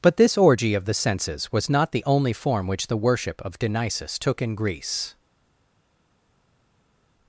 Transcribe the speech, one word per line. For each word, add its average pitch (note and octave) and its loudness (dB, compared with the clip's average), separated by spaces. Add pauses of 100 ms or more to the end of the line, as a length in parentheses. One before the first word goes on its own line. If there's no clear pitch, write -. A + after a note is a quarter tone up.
But F3 4
this A3+ 6
orgy B2+ 6
of G2 -2
the G#2+ 0
senses - -4
was - -2
not D3 0
the A#2+ -2
only C#3 2
form G#2+ -2
which F#2+ -4
the A#2 -2
worship A#2 -2
of F2+ -10
Dionysus A2 -4
took - -2
in A2+ -4
Greece. G2 -6 (2250)